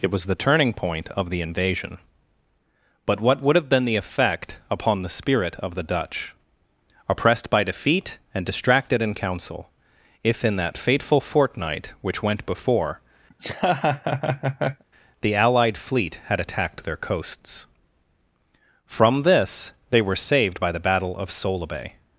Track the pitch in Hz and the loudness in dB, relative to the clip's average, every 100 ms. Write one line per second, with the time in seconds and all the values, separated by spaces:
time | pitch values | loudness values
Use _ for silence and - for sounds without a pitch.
0 | 92 95 92 92 135 156 131 - 90 80 | 0 -2 -2 -2 2 4 2 0 -4 -4
1 | - - 87 87 82 85 95 92 - 87 | -6 -4 -2 -4 -4 -2 0 -2 -6 -14
2 | _ _ _ _ _ _ _ _ _ _ | _ _ _ _ _ _ _ _ _ _
3 | - 101 113 135 139 165 139 131 123 107 | -4 2 2 4 4 2 4 2 4 0
4 | - - 117 85 - - _ 101 - 98 | -2 0 2 0 -8 -16 _ -2 0 0
5 | 87 - - 131 85 - 92 87 78 87 | -2 -4 0 0 0 -4 -6 -6 -4 -4
6 | 76 - - _ _ _ _ _ _ _ | -4 -10 -12 _ _ _ _ _ _ _
7 | - 98 113 117 - 107 98 - 139 175 | -4 4 4 4 2 0 0 -2 0 0
8 | - - _ 101 92 - - 131 - 120 | -2 -14 _ -6 -2 -2 2 2 2 0
9 | 110 101 95 87 - 78 - _ _ _ | 0 -2 -4 -6 -8 -12 -14 _ _ _
10 | _ _ - - 113 98 85 - - 139 | _ _ -2 2 0 0 -4 -2 0 0
11 | - 143 - 151 135 - 82 80 - - | 2 0 2 0 0 -2 -6 -6 -10 -8
12 | 101 - 107 104 - 90 - 117 78 - | -6 -2 -2 -2 -4 -4 0 0 0 -6
13 | _ _ _ _ - - 185 156 156 143 | _ _ _ _ -10 -2 0 2 0 -2
14 | 156 139 151 139 139 139 147 139 _ _ | -4 -2 -2 -2 -4 -2 -4 -4 _ _
15 | _ _ 107 104 117 123 117 104 - 131 | _ _ 0 4 4 6 2 0 -2 -2
16 | 87 - - 98 87 - 87 - - 80 | -2 -8 -4 -2 -2 -4 -4 -6 -8 -8
17 | - 87 - - - - - _ _ _ | -4 -4 -4 -12 -12 -12 -12 _ _ _
18 | _ _ _ _ _ _ _ _ _ - | _ _ _ _ _ _ _ _ _ 4
19 | 113 135 147 170 95 - - _ _ 117 | 4 6 4 4 4 -2 -4 _ _ 2
20 | 98 95 - 143 104 87 87 82 90 92 | 4 2 4 4 2 0 -4 -2 0 0
21 | 92 - 95 - 98 95 80 78 58 _ | 0 -4 -2 -2 -2 -2 -4 -8 -10 _
22 | _ | _